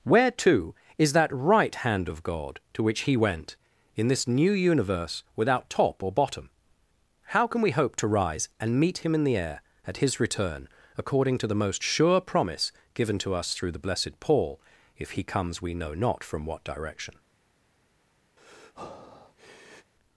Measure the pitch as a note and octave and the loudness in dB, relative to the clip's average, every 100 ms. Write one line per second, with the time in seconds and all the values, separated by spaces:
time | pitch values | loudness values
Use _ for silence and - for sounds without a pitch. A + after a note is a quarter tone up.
0 | A#2+ G3+ B3+ A#3+ F#3+ A#2+ E2 - _ - | 6 6 6 4 4 4 2 -12 _ 0
1 | D#3 D#3+ D#3 C3+ D3 G#3+ D3 - A#2+ G2+ | 4 4 2 0 4 4 4 0 0 0
2 | E2+ D#2+ - E2 C#2 - _ - A2 G#2+ | -2 -6 -6 -6 -6 -12 _ -2 0 0
3 | - B2+ G#2+ E2+ D#2 - _ _ _ - | 0 2 2 0 -8 -18 _ _ _ -2
4 | A#2 C3 - B2 F3+ G3+ F3+ D#3 G2 F2+ | 0 2 2 2 4 4 2 2 2 -2
5 | E2+ - _ - A2+ B2+ - - C#3 - | -4 -10 _ -4 0 0 -2 0 0 0
6 | F#2+ G2 C#3 - C2+ _ _ _ _ _ | -2 0 0 -2 -16 _ _ _ _ _
7 | _ _ - G3+ A#3 A#3+ G#3+ C#3 C3 - | _ _ -2 0 0 2 0 2 0 0
8 | A2 G#2 F2 D#2 - _ A2 B2 E3+ F3+ | 0 2 0 -4 -10 _ -2 2 2 0
9 | E3 D#3 D3 A2 E2 D2+ _ _ - - | -2 0 2 0 -2 -8 _ _ -12 -2
10 | C#3 - A2+ - F#2+ C#2+ C2+ - - - | -2 0 -2 0 -4 -4 -12 -20 -14 -12
11 | - C3+ C3 B2+ A2 G#2 G#2 - - - | -2 0 2 0 0 0 0 -2 -4 2
12 | D#3+ F3+ - F3 G2+ D2+ - _ _ - | 4 4 2 0 0 -4 -8 _ _ -4
13 | A2+ G2+ G2 F2+ E2+ - F2+ D#2+ G2 F2 | -2 -2 -2 -4 -4 -6 -6 -6 -4 -4
14 | - - - C#3+ D#2 C#2 _ _ _ _ | -4 -6 2 2 2 -6 _ _ _ _
15 | D2 - F2+ G#2 F2+ E2 F2 F2 D#2+ D#2+ | -8 -8 -4 -4 -4 -6 -6 -6 -6 -2
16 | A#2+ E2 - E2 D2+ D#2+ - C#2+ D#2 - | -2 -2 -6 -8 -6 -8 -10 -8 -10 -10
17 | - - _ _ _ _ _ _ _ _ | -14 -16 _ _ _ _ _ _ _ _
18 | _ _ _ _ - - - - - - | _ _ _ _ -20 -20 -20 -18 -16 -16
19 | - - - _ - - - - _ _ | -20 -20 -20 _ -20 -20 -20 -20 _ _
20 | _ | _